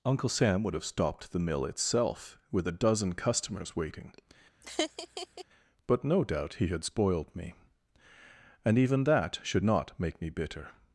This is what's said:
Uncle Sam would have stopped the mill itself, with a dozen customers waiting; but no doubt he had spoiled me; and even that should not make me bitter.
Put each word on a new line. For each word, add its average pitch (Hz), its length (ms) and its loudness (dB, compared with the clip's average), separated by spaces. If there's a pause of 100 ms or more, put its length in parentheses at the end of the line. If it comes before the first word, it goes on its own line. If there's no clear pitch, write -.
Uncle 131 260 0
Sam 104 340 4
would 101 100 -2
have 78 100 -4
stopped - 480 -2
the 92 80 -2
mill 80 260 0
itself, - 760 -2 (120)
with 87 160 2
a 90 40 0
dozen 101 420 2
customers 95 640 -2
waiting; - 380 -6 (1700)
but 123 180 0
no 170 180 2
doubt 76 320 -4
he 90 140 0
had 85 160 -4
spoiled 92 500 -2
me; 85 200 -10 (1080)
and 113 140 6
even 135 260 4
that 127 380 2
should 95 220 0
not 104 360 2
make 82 220 -2
me 82 80 -6
bitter. 78 400 -6 (260)